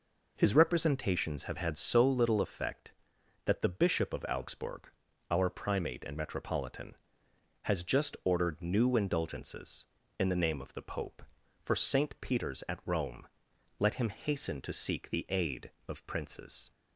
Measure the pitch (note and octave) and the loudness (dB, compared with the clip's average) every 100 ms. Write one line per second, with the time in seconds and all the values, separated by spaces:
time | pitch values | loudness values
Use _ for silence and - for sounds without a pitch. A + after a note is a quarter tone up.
0 | _ _ _ - C3 A#2+ E3 E3+ D#3 C3+ | _ _ _ 2 4 6 4 4 2 2
1 | G2+ F2+ - D2 - E2 E2+ D2+ - A#2+ | 0 0 0 -4 -4 -4 -2 -2 2 4
2 | C3 B2+ A#2 G#2+ F#2 - A1+ - - _ | 4 4 2 2 0 -2 -6 -6 -20 _
3 | _ _ _ _ - - G2+ F2+ F3 - | _ _ _ _ -2 2 0 2 2 2
4 | - D2 - C2 C2+ - A1+ G1+ - _ | -2 -2 -2 -4 -4 -6 -8 -8 -16 _
5 | _ _ _ F2 F#2 - - G2 D#2 C#2 | _ _ _ 2 2 0 -2 0 -2 -6
6 | - D2 D2+ D#2 - D#2 C2 - G#1 - | -8 -6 -4 -6 -2 -2 -2 -8 -14 -16
7 | _ _ _ _ _ _ - F#2+ F2 C3 | _ _ _ _ _ _ -2 0 2 0
8 | D3+ - F#2 F2 F2 D#2 E2+ G2+ B2 B2 | 0 -2 0 2 2 0 0 2 4 2
9 | G2 E2+ E2 C2+ - - - - - _ | 2 0 0 -6 -8 -8 -8 -10 -10 _
10 | _ - F#2+ F2+ E2 C#2+ C2+ - - - | _ -2 0 2 2 0 -6 -10 -6 -6
11 | C2 - - _ _ _ - A2 - C3+ | -6 -10 -20 _ _ _ -2 2 4 2
12 | D3 - - B2 D2+ C2 - F2 - F2 | 0 -6 -2 -2 0 -4 -6 -6 -2 0
13 | C#2 A#1 - _ _ _ _ _ G#2 - | -2 -6 -18 _ _ _ _ _ 0 2
14 | A2+ - - D3 - D2 - - - D#2+ | -2 -2 -4 -2 -2 -2 -2 0 0 -2
15 | - E2+ - F#2+ E2 B1 - _ - E2+ | -2 -4 -2 0 0 -4 -12 _ -10 -10
16 | - E2+ - - - - - _ _ | -4 -6 -4 -8 -6 -8 -8 _ _